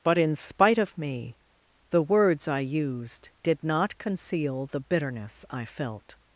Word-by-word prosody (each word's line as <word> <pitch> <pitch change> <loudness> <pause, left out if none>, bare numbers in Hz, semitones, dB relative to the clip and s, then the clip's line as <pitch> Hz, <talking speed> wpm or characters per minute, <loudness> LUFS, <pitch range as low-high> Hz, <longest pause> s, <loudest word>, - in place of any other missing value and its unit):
But 170 +1 +5
in 155 -2 +4
spite 200 +9 +5
of 205 -4 0
me, 125 -6 -7 0.6
the 170 - +6
words 185 -2 +4
I 140 -3 0
used 130 -4 -4
did 165 -2 +1
not 160 +6 0
conceal 155 - -2
the 145 +1 -5
bitterness 130 -8 -3
I 125 -2 -7
felt. 110 -5 -9
150 Hz, 150 wpm, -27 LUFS, 130-170 Hz, 0.6 s, the